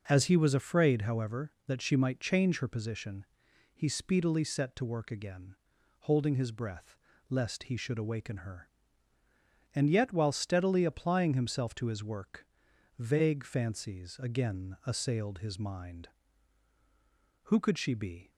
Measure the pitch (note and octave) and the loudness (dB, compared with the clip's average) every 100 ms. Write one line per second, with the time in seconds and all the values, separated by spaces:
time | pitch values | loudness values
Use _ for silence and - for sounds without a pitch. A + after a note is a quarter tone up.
0 | - C#3+ - F3 D#3 C3+ - F3 D#3+ A#2+ | 6 4 6 6 6 2 2 4 6 4
1 | G#2 A2+ G#2+ A#2+ D3+ _ - B2+ - C#3 | 0 -2 -4 -6 -8 _ -6 -4 2 4
2 | C3 C3 - F#3 F#3+ E3 B2 A#2 A2 G#2+ | 4 0 0 2 4 2 -2 -4 -6 -6
3 | G#2+ G2 - _ _ _ _ _ D3+ - | -8 -12 -14 _ _ _ _ _ -4 -4
4 | - F#3 E3+ D#3+ D3+ - B2+ - A#2+ A#2 | 0 2 2 0 0 -2 -4 -4 -4 -4
5 | A2 G#2+ G2+ F#2 F#2 F#2 _ _ _ _ | -6 -10 -8 -12 -16 -20 _ _ _ _
6 | - D3+ D3 C3 B2 A2 A2 F2 - _ | 2 2 4 0 -2 -4 -8 -8 -16 _
7 | _ _ _ C3 A#2 - - A#2+ - A2+ | _ _ _ -2 -2 -6 -6 -6 -4 -4
8 | G#2+ A2+ - G2+ F2 F2+ - _ _ _ | -4 -6 -6 -10 -10 -14 -18 _ _ _
9 | _ _ _ _ _ _ _ C#3+ C#3+ F#3+ | _ _ _ _ _ _ _ 2 4 4
10 | A#3+ F3 D3+ - - F3+ F#3+ F#3 E3+ - | 4 2 2 0 2 2 4 4 2 0
11 | F3 F#3 F3 C3 A#2+ - A#2 - A#2+ G#2 | 0 2 4 2 0 -2 -4 -2 -4 -4
12 | G#2 G#2 F#2 - _ _ _ _ _ - | -6 -8 -10 -18 _ _ _ _ _ -10
13 | A#2 D3 D#3 D3 - C3 A#2 G#2+ - F#2 | 0 4 4 2 -2 -2 -2 -4 -8 -10
14 | F2+ - B2+ A#2+ A#2+ F#2+ F#2 F#2 - A2+ | -12 -8 -4 -2 -2 -2 -8 -8 -6 -4
15 | - A2+ G#2 F#2+ G#2+ F#2+ G2+ F#2+ F2+ E2+ | -2 -2 -4 -6 -8 -6 -6 -6 -12 -14
16 | E2+ _ _ _ _ _ _ _ _ _ | -18 _ _ _ _ _ _ _ _ _
17 | _ _ _ _ - G#3+ - E3+ - A2+ | _ _ _ _ 0 2 2 0 -2 -4
18 | G2+ F2 - | -4 -10 -18